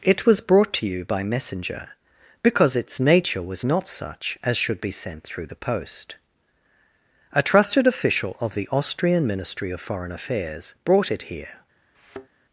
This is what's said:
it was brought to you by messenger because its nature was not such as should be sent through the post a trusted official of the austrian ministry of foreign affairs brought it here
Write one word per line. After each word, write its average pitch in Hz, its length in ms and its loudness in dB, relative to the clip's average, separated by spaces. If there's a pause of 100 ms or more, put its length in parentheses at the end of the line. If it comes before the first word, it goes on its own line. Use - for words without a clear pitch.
it 190 240 0
was 220 160 6
brought 202 320 4
to - 140 -4
you 90 180 -4
by 98 160 -2
messenger 101 680 -6 (520)
because 170 340 4
its - 240 -2
nature 143 440 4
was 92 220 -6
not 160 220 0
such - 560 -8
as 120 140 0
should - 240 -2
be 98 120 -4
sent 80 340 -10
through 82 220 -10
the - 100 -14
post - 580 -6 (1200)
a 143 100 2
trusted 226 460 4
official 113 540 0
of 113 120 -2
the 101 160 -2
austrian 165 560 2
ministry 95 460 -4
of 90 80 -6
foreign 90 320 -6
affairs 82 640 -6 (100)
brought 190 260 4
it 101 120 -2
here - 400 -12 (920)